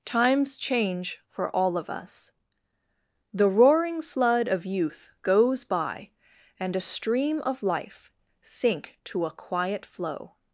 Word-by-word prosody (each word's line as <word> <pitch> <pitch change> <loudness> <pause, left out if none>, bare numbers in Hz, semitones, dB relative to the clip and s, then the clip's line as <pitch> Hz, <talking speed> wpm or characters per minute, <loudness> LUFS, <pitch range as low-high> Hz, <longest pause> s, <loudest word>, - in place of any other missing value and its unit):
Times 270 +3 +3
change 190 -8 -1
for - - -4
all 185 -1 +2
of 165 - -6
us. - - -3 1.0
The 205 +1 +5
roaring 310 - +6
flood 240 -6 +2
of 190 -5 -1
youth 180 -5 -4
goes 235 +8 +4
by, - - -4 0.5
and 185 0 -3
a 190 - 0
stream 260 - 0
of 260 -3 -4
life 185 -4 -4 0.3
sink 225 - -2
to 175 -3 -2
a 160 - -6
quiet 185 +2 -4
flow. - - -8
215 Hz, 130 wpm, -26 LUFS, 185-260 Hz, 1.0 s, roaring